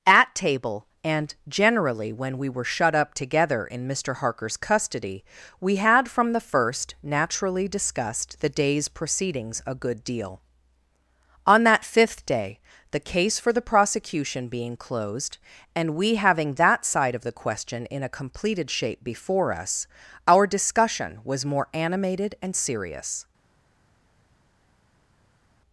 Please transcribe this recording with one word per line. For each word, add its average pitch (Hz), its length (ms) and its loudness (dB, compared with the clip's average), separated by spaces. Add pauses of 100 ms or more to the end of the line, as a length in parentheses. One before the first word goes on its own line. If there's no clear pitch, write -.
At 208 280 8
table, 123 540 -2 (160)
and 156 300 -2 (140)
generally 147 640 2
when 131 280 -6
we 139 100 -4
were 127 140 -4
shut 160 320 2
up 151 180 2
together 143 540 2
in 123 180 -8
Mister 135 300 -4
Harker's 113 420 -4
custody, 107 680 -2 (360)
we 190 160 0
had 226 340 4
from 233 240 0
the 233 60 0
first - 640 -2
naturally 185 640 0
discussed - 760 -4
the 151 80 0
day's 143 380 0
proceedings 135 800 -6
a 135 80 -6
good 120 280 -6
deal. 101 380 -8 (1040)
On 226 200 6
that 220 200 4
fifth - 400 2
day, 107 340 -4 (300)
the 147 100 -4
case 180 400 -2
for 240 140 0
the 233 100 0
prosecution 175 840 0
being 120 280 -6
closed, 113 600 -6 (380)
and 165 200 0
we 208 200 2
having 165 380 2
that 180 300 4
side 131 320 0
of 117 80 -8
the 120 80 -4
question 117 560 -6
in 139 140 -8
a 131 80 -6
completed 165 640 -4
shape - 320 -4
before 156 480 -2
us, 85 340 -6 (420)
our 190 200 8
discussion 185 760 0
was 131 220 -4
more 143 280 -2
animated 185 680 -4
and 185 140 -8
serious. 92 720 -6 (2500)